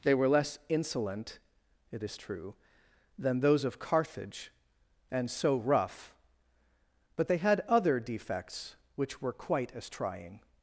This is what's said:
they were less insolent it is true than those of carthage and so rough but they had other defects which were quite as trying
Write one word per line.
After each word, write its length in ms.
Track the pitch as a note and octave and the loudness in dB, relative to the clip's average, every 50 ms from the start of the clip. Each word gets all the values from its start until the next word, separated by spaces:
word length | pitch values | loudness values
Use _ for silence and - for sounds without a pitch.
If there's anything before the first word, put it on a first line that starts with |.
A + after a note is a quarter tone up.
| - | 4
they 100 | C#3 C#3 | 4 4
were 140 | C3 C3 | 6 6
less 320 | C3 C#3+ D3 C#3+ C#3+ - - _ - | 6 6 4 4 0 -8 -14 _ -2
insolent 680 | D#3+ D3+ D#3+ - - C3+ A2 G2 F#2+ G#2+ A2+ - - - _ _ _ _ _ _ _ _ _ _ | 0 0 0 -2 -2 -2 -2 -2 -4 -6 -8 -12 -14 -18 _ _ _ _ _ _ _ _ _ _
it 120 | - A2+ G#2 | -8 -8 -8
is 140 | G2+ - | -8 -8
true 380 | - - - G#2 F2 E2 F#2+ - _ _ _ _ _ _ _ _ _ _ _ _ | -10 -8 -8 -8 -8 -8 -12 -14 _ _ _ _ _ _ _ _ _ _ _ _
than 220 | - - C3 B2+ B2+ | -4 -2 0 2 4
those 240 | C3 C#3+ D3+ C#3+ C3 | 6 6 6 4 2
of 160 | B2+ - - | -2 -4 -6
carthage 720 | - - E3 D#3+ D#3 - - - G2+ G2+ - - - - _ _ _ _ _ _ _ _ _ _ _ _ | -4 2 2 2 2 0 -8 -10 -10 -10 -12 -14 -16 -16 _ _ _ _ _ _ _ _ _ _ _ _
and 200 | - B2+ B2 A#2 | -4 -2 -2 -2
so 260 | - - - D3+ C#3 | -4 0 0 2 2
rough 580 | B2+ G#2+ B2+ C#3+ A2+ F#2 F2+ - - - - _ _ _ _ _ _ _ _ _ _ _ _ _ _ _ _ _ _ _ _ _ | 2 2 2 2 2 2 0 -6 -18 -20 -20 _ _ _ _ _ _ _ _ _ _ _ _ _ _ _ _ _ _ _ _ _
but 100 | - D#3+ | -4 0
they 120 | - F3+ E3 | 0 0 2
had 220 | F3 G#3 G#3 G3 G#3 | 4 2 2 2 2
other 320 | - A#3 A#3 F#3+ E3+ C3+ B2 | 4 4 4 6 4 2 2
defects 800 | A2+ A#2+ A#2 G#2 - - G2+ F2+ - - - - - - - _ _ _ _ | 0 -4 -6 -6 -4 -4 -6 -6 -6 -8 -14 -12 -12 -14 -18 _ _ _ _
which 260 | - C#3 C3 - - | -4 -4 -4 -4 -6
were 120 | - B2+ | -6 -6
quite 400 | A#2+ - - - E3+ C#3+ B2 - - | -6 -6 -4 -2 -2 -2 -2 -4 -8
as 140 | A#2+ - - | -14 -12 -12
trying 520 | - - B2+ F#2+ F#2 F#2 F2+ F2 G2 A2 _ _ _ _ | -8 -6 -6 -6 -6 -8 -12 -14 -16 -18 _ _ _ _